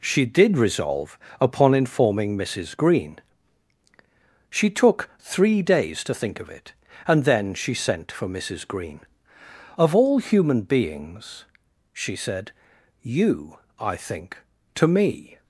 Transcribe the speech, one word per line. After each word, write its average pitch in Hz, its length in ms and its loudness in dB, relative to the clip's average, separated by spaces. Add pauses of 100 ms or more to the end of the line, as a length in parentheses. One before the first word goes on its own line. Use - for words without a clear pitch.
She - 220 0
did 180 320 4
resolve 76 600 -2 (200)
upon 135 360 4
informing 107 600 0
Missus 95 380 -8
Green. 123 480 0 (1300)
She 214 220 0
took - 380 2 (100)
three 208 420 2
days 135 440 0
to 127 100 -4
think 101 240 -6
of - 100 -12
it, - 240 -20 (320)
and 156 200 2
then 104 280 2
she 120 220 -6
sent 82 380 -4
for - 160 -8
Missus 92 340 -8
Green. 82 380 -10 (760)
"Of 165 180 4
all 269 220 4
human 156 440 2
beings," 85 840 -4 (480)
she - 200 -8
said, 95 380 -8 (500)
"you, 120 560 -2 (220)
I 101 160 -4
think, 87 400 -12 (380)
to - 120 2
me." 180 520 0 (120)